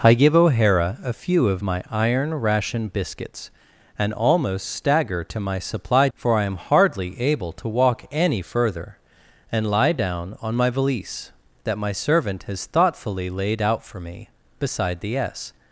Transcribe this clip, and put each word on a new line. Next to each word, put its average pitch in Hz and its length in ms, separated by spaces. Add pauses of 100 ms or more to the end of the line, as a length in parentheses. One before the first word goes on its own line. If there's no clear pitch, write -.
I 120 120
give 143 200
O'Hara 113 680
a 123 80
few 175 340
of 95 160
my 92 300
iron 120 420
ration 110 540
biscuits - 640 (480)
and 104 160
almost 117 600
stagger 120 520
to 110 160
my 95 180
Supply 127 540
for 117 240
I 104 60
am 98 140
hardly 135 640
able 120 320
to - 160
walk 120 420
any 147 300
further, 87 560 (520)
and 110 220
lie 120 220
down 92 480
on 113 160
my 123 120
valise, 135 600 (320)
that 104 140
my 104 160
servant 117 500
has 101 220
thoughtfully 104 640
laid 98 320
out 107 240
for 98 160
me, 87 260 (320)
beside 90 400
the 107 160
S. - 380 (180)